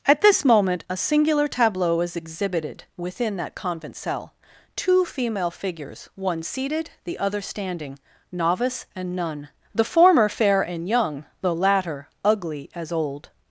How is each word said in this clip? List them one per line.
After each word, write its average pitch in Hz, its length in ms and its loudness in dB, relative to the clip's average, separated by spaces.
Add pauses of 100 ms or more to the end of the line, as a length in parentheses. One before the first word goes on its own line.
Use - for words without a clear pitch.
At - 140 4
this 415 220 6
moment 196 460 4
a 185 80 -4
singular 302 500 2
tableau 185 540 2
is 175 140 -4
exhibited 160 720 -4 (120)
within 196 380 -4
that 165 180 -6
Convent 170 420 -6
cell 131 380 -6 (420)
two 370 300 2
female 214 460 -2
figures, - 640 -8
one 185 260 -2
seated, 277 480 -4 (140)
the - 160 -6
other 196 200 -2
standing 175 600 -6 (320)
novice 180 640 -2
and 185 200 -6
nun; 156 340 -4 (260)
the 226 100 4
former 330 420 6
fair 202 360 2
and 170 260 -6
young, 165 360 0 (160)
the 180 120 0
latter 175 560 0 (160)
ugly 175 480 0
as 165 180 -8
old. 151 380 -4 (220)